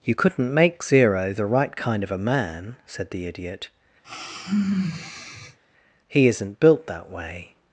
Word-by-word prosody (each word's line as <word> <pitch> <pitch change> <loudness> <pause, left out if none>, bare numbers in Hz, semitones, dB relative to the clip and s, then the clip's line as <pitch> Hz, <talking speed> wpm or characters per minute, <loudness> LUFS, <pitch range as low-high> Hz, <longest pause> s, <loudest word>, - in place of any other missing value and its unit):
"You 115 - -1
couldn't 130 -4 0
make 170 +3 +3
Zero 100 -8 +3
the 105 +1 -3
right 130 +6 0
kind 110 -5 -3
of 100 - -14
a 95 - -3
man," 110 - -4
said - - -11
the 90 -3 -8
Idiot. 90 +1 -11 2.4
"He 135 -3 +5
isn't 100 -2 -3
built 160 0 +6
that - - -12
way. 85 -1 -13
105 Hz, 140 wpm, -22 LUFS, 95-130 Hz, 2.4 s, built